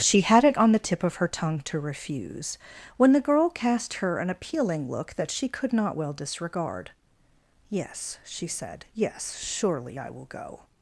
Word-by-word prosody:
She 205 - +7
had 225 +5 +8
it 290 -3 +7
on 225 0 +7
the 220 - +6
tip 175 -4 -3
of 175 -2 0
her 175 - +2
tongue 160 -2 -3
to 160 - -3
refuse, 145 -1 -7 0.4
when 260 +1 +8
the 285 - +6
girl 300 +5 +4
cast 240 -6 -1
her 180 -3 -1
an 185 - -2
appealing 180 - -3
look 155 - -7
that - - -4
she 270 - -2
could 260 0 -5
not 215 -3 +1
well 150 -2 -4
disregard. 145 - -6 0.8
"Yes," - - -6
she - - -8
said, - - -8
"yes, - - -4
surely - - -3
I - - -9
will 65 - -15
go." - - -14
185 Hz, 185 wpm, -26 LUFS, 155-240 Hz, 0.8 s, had